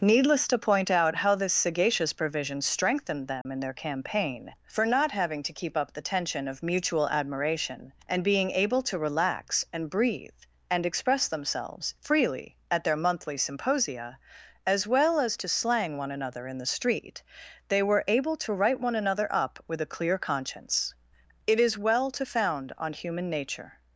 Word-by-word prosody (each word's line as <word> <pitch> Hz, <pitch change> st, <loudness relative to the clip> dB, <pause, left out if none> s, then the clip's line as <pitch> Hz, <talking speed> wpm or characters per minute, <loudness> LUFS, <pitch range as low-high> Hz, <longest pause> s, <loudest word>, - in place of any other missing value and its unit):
Needless 265 Hz, +7 st, +6 dB
to 245 Hz, -, +3 dB
point 200 Hz, -4 st, +2 dB
out 165 Hz, -3 st, +4 dB
how 200 Hz, +4 st, +4 dB
this 195 Hz, -2 st, +1 dB
sagacious 175 Hz, -1 st, +3 dB
provision 145 Hz, -3 st, -3 dB
strengthened 185 Hz, -, 0 dB
them 130 Hz, 0 st, -6 dB
in 135 Hz, -, -6 dB
their 135 Hz, 0 st, -4 dB
campaign, 145 Hz, -, -4 dB
for 220 Hz, -, 0 dB
not 270 Hz, +6 st, +3 dB
having 165 Hz, -7 st, -2 dB
to 165 Hz, +3 st, -3 dB
keep 165 Hz, 0 st, -7 dB
up 150 Hz, -2 st, -1 dB
the 150 Hz, -, -8 dB
tension 165 Hz, -5 st, -2 dB
of 135 Hz, +2 st, -8 dB
mutual 170 Hz, -3 st, +1 dB
admiration, 140 Hz, -2 st, -2 dB, 0.2 s
and 180 Hz, 0 st, 0 dB
being 195 Hz, -1 st, +3 dB
able 210 Hz, +7 st, +2 dB
to 200 Hz, -9 st, -2 dB
relax 160 Hz, +4 st, 0 dB
and 165 Hz, -2 st, -5 dB
breathe 225 Hz, +2 st, 0 dB, 0.4 s
(and 175 Hz, -1 st, +1 dB
express 255 Hz, +10 st, +2 dB
themselves) 150 Hz, -3 st, -4 dB
freely 300 Hz, -3 st, 0 dB
at 170 Hz, -1 st, +1 dB
their 155 Hz, -, +3 dB
monthly 160 Hz, -3 st, -1 dB
symposia, 140 Hz, -, -1 dB, 0.5 s
as 195 Hz, +1 st, +2 dB
well 295 Hz, +7 st, +4 dB
as 240 Hz, -6 st, +1 dB
to 185 Hz, -, -6 dB
slang 220 Hz, -8 st, +1 dB
one 140 Hz, 0 st, -5 dB
another 130 Hz, -2 st, -7 dB
in 130 Hz, 0 st, -8 dB
the 125 Hz, +1 st, 0 dB
street, 245 Hz, -1 st, -2 dB, 0.5 s
they 200 Hz, -1 st, +3 dB
were 205 Hz, +1 st, +3 dB
able 270 Hz, +9 st, +2 dB
to 220 Hz, -, -3 dB
write 210 Hz, +6 st, +2 dB
one 245 Hz, -2 st, -1 dB
another 210 Hz, -1 st, +1 dB
up 130 Hz, -, -1 dB
with 160 Hz, -1 st, -4 dB
a 155 Hz, -, -6 dB
clear 170 Hz, +2 st, 0 dB
conscience. 140 Hz, -7 st, -2 dB, 0.5 s
It 220 Hz, +1 st, +5 dB
is 235 Hz, -2 st, +4 dB
well 230 Hz, +6 st, +2 dB
to 270 Hz, +1 st, -3 dB
found 175 Hz, -, -1 dB
on 160 Hz, -1 st, -4 dB
human 175 Hz, +3 st, -5 dB
nature. 145 Hz, -3 st, -6 dB
175 Hz, 175 wpm, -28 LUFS, 145-220 Hz, 0.5 s, Needless